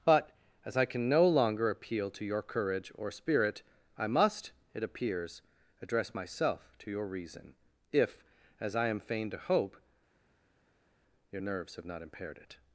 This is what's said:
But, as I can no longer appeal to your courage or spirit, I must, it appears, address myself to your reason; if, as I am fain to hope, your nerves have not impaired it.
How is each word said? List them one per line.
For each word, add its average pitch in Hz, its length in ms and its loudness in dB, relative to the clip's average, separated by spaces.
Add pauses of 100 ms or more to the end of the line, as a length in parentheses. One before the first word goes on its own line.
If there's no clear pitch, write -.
But, 156 260 6 (320)
as - 140 -4
I 127 80 6
can 120 240 -2
no 160 180 6
longer 113 420 4
appeal 101 420 -4
to 107 140 -8
your 104 180 -2
courage 95 520 -2
or 107 160 -6
spirit, 110 520 0 (340)
I 110 100 -2
must, 170 440 2 (220)
it 110 100 -4
appears, 92 580 -4 (400)
address 110 340 -2
myself 98 640 -4
to - 120 -10
your 101 160 -2
reason; 90 480 -10 (360)
if, - 340 2 (360)
as 107 160 -4
I 117 100 2
am 107 140 -2
fain 110 320 -4
to 95 80 -8
hope, 123 380 0 (1500)
your 95 100 -6
nerves 95 360 -6
have 82 80 -12
not 85 160 -8
impaired 80 380 -12
it. - 180 -20 (200)